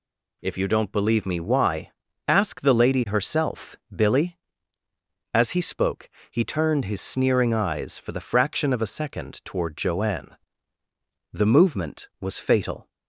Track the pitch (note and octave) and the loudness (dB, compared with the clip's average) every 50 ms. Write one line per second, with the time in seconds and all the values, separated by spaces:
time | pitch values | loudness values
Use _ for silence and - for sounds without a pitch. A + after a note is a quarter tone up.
0 | _ _ _ _ _ _ _ _ - F#2 - F#2 F#2+ F#2 G#2+ A2 G#2+ G2+ - G#2 | _ _ _ _ _ _ _ _ -8 -6 -4 -2 -2 0 0 0 0 0 -2 0
1 | G2+ A2 A2+ A2 - F#2+ F2+ E2+ E2 F#2+ B2 C3+ B2 F#2 D#2+ D#2+ F#2+ - _ _ | 2 2 2 0 0 -2 -4 -4 -2 -2 0 0 2 0 0 -2 -8 -12 _ _
2 | _ _ _ _ _ - D#3 F#3 G#3+ - - - - C#3 B2+ A2+ A#2+ C3+ C3 C3 | _ _ _ _ _ 0 0 2 0 0 -4 0 2 2 4 4 4 2 2 0
3 | A#2 G#2 G#2 G#2 - - - D#3 D#3+ A#2+ - - - - - _ _ _ G#2 E2 | -2 0 -2 -2 0 0 0 0 -2 -2 -6 -8 -12 -16 -18 _ _ _ -2 0
4 | G#2+ G#2 A2+ C#3 E3 F3+ _ _ _ _ _ _ _ _ _ _ _ _ _ _ | 2 2 4 2 0 -2 _ _ _ _ _ _ _ _ _ _ _ _ _ _
5 | _ _ _ _ _ _ - A2+ B2 - - F3+ E3+ - - - G#2 E2+ - _ | _ _ _ _ _ _ 2 2 2 2 2 0 0 0 0 2 0 0 0 _
6 | - _ _ - - _ _ A#2+ A2+ - - D3+ D#3+ D#3+ D#3 C#3+ A#2 F#2+ G#2+ F#2 | -14 _ _ -20 -20 _ _ -2 -2 -2 0 0 2 2 2 2 0 0 -2 -2
7 | - - - C3 C3 C3 C3 B2+ B2 A#2+ A2+ A2 G#2 F2 D#2 D2+ C#2 - - - | -2 -2 0 0 2 2 2 2 2 2 2 0 0 -2 -2 -4 -4 -4 -6 -6
8 | - - E2+ F2 - - - B2 C3 D3+ - - - C#3 C3 A2 A2 - - - | -6 -6 -8 -8 -6 0 0 0 0 0 -2 -2 0 0 0 0 0 -2 -2 -4
9 | D#3 - - F2+ C#2 C2+ - - _ - - F#2 E2+ E2 D#2 - - F#2 E2+ F2+ | -4 -4 -6 -8 -8 -8 -12 -14 _ -8 -4 -4 -4 -4 -4 -4 -2 -2 -2 0
10 | A2 A2 F#2 D2+ - - - _ _ _ _ _ _ _ _ _ _ _ _ _ | -2 -2 -2 -4 -8 -14 -20 _ _ _ _ _ _ _ _ _ _ _ _ _
11 | _ _ _ _ _ _ - F2+ G#2 G#2+ A#2 D3 F#3 F3+ C#3+ G2+ E2+ D2 - - | _ _ _ _ _ _ -2 0 2 6 6 6 6 6 2 -2 -4 -4 -6 -12
12 | - _ _ _ F#2+ F#2+ - - - - A#2+ G#2+ F#2+ F#2 D2+ - - _ _ _ | -14 _ _ _ -4 -4 -4 -4 2 2 2 2 2 -2 -8 -8 -12 _ _ _
13 | _ | _